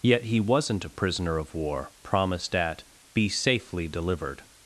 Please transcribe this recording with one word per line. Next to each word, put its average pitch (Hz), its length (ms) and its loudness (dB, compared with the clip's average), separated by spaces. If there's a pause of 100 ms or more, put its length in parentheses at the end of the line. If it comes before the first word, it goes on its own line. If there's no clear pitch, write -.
Yet 120 240 4
he 113 140 2
wasn't 113 460 2
a 80 40 -10
prisoner 87 480 0
of 76 160 -6
war, 73 380 -4 (120)
promised 95 520 0
at 82 280 -2 (300)
be 107 160 2
safely 92 580 -2
delivered. 78 560 -4 (220)